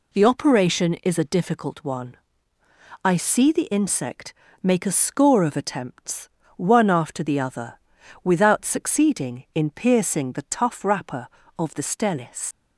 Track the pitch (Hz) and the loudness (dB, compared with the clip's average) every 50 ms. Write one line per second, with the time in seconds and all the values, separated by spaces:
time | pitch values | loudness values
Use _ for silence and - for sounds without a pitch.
0 | _ _ _ 202 202 233 254 - - 302 254 214 185 175 - - 180 170 170 - | _ _ _ 4 4 4 4 4 2 4 4 4 4 2 0 0 0 -2 -2 -2
1 | _ 190 165 - 156 - - 180 165 - 165 - - 143 127 - - 143 131 127 | _ -2 0 0 -2 0 -2 -2 -2 -2 -8 -6 -6 -10 -10 -8 -8 -8 -8 -8
2 | 123 123 123 _ _ _ _ _ _ _ _ _ _ _ _ _ _ - - - | -10 -14 -16 _ _ _ _ _ _ _ _ _ _ _ _ _ _ -20 -20 -2
3 | - 190 180 165 - - - 247 254 294 320 - 294 - 202 202 202 175 - - | 0 0 0 0 -2 -2 0 2 4 4 2 0 -2 -2 -2 -2 -2 -2 -4 -6
4 | 147 123 - - - - _ _ _ _ _ _ - 185 185 180 - 202 170 - | -6 -8 -10 -12 -18 -20 _ _ _ _ _ _ 0 0 0 0 -2 -4 -2 -2
5 | - - _ - 277 285 269 208 175 151 - 143 - - - 143 127 127 _ _ | -4 -2 _ 2 4 4 6 4 2 0 -2 -4 -8 -6 -10 -8 -10 -10 _ _
6 | _ - - - - _ _ _ _ _ _ - 185 180 233 240 220 202 180 170 | _ -12 -12 -12 -14 _ _ _ _ _ _ -6 2 4 6 6 6 4 2 2
7 | 160 - - - 156 151 143 143 131 131 - 127 117 117 - _ _ _ _ _ | 0 -2 -6 -8 -4 -2 -2 -2 -4 -6 -8 -10 -12 -12 -14 _ _ _ _ _
8 | _ - - - _ 180 180 160 208 214 208 - - - - - _ - - - | _ -20 -20 -8 _ 0 2 4 6 4 4 2 0 -6 -6 -6 _ -4 0 2
9 | 302 311 262 - 139 123 123 123 - _ _ 165 156 151 _ - - 247 247 233 | 2 2 2 -2 -6 -8 -8 -12 -16 _ _ -2 -2 -2 _ -2 2 2 4 4
10 | 185 - - 160 135 127 120 147 - _ - - 240 240 - - - 190 208 185 | 2 0 -2 -2 -4 -4 -6 -8 -8 _ -2 -2 -2 -2 -2 -4 -2 0 0 0
11 | 165 - - 127 120 - _ _ _ _ _ - 165 151 - - 143 - - - | -2 -8 -10 -10 -10 -12 _ _ _ _ _ -6 -6 -6 -4 -8 -8 -8 -6 -4
12 | 226 208 170 131 120 - - - - - - _ _ _ _ | -2 -2 -2 -4 -8 -12 -14 -12 -12 -12 -12 _ _ _ _